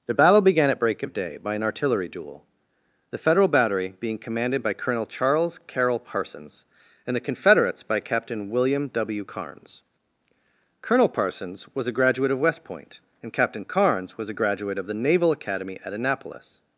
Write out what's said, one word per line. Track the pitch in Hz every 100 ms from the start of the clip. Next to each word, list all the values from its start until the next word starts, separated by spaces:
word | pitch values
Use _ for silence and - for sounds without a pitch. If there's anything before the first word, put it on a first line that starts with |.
| -
The |
battle | 110 160 208
began | 190 160 143
at | 127
break | 113 104
of | 101
day | 101 87 73
by | 104
an | 107
artillery | 107 - 143 110 87
duel, | 90 73 71 _ _ _ _ _ _ _
the | 113
Federal | 160 175 190
battery | 143 113 98 92 95
being | 113 110
commanded | - 113 123 131
by | 113
Colonel | 98 - 117
Charles | 110 - 131 151 170 170
Carroll | - 127 123 120
Parsons | - 101 92 76 76 - _ _ _ _
and | -
the | 123
Confederates | - 123 190 208 101 -
by | - 107
Captain | - 117 - 110 101
William | 120 131 139 143
W. | 117 107 107
Carnes. | 98 - 78 - - - _ _ _ _ _ _ _ _ _ _
Colonel | - 247 220
Parsons | - 95 - 92 98 -
was | 139 120
a |
graduate | 120 131 123 135
of | 131
West | 160 151
Point | - 82 67 - _ _
and | 117
Captain | - 120 110
Carnes | 104 190 196 101 92 -
was | 107
a |
graduate | 101 107 98 101 98
of | 92
the |
Naval | 107 131 175 170
Academy | 143 - 95 95 92
at | 92
Annapolis. | 104 131 135 - 69 - - _